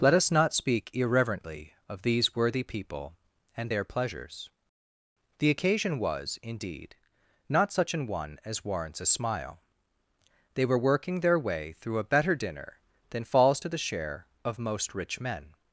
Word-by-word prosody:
Let 135 +5 +8
us 180 0 +5
not 155 -1 +5
speak 115 -6 +1
irreverently 105 -12 0
of 100 -3 -10
these 120 0 +3
worthy 120 +2 +1
people 80 - -9 0.4
and 115 0 -5
their 110 -4 0
pleasures. 125 - -6 0.9
The 150 - +4
occasion 185 +1 +2
was, - - -3
indeed, 105 - -10 0.5
not 200 +7 +4
such 175 -2 +1
an 145 -5 -2
one 75 -8 -6
as 110 -1 -5
warrants 85 -6 -5
a - - -7
smile. - - +1 0.9
They 130 -1 +2
were 130 0 +3
working 145 +8 +1
their 175 -1 +5
way 80 - -4
through 115 -1 -4
a 110 - -1
better 150 - +4
dinner 90 - -8 0.3
than 115 -1 -5
falls 135 +3 +6
to 175 - -5
the 165 0 -4
share 75 - -4 0.2
of 120 -1 -4
most 110 -3 -3
rich - - -5
men. 75 +2 -7
120 Hz, 160 wpm, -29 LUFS, 100-145 Hz, 0.9 s, Let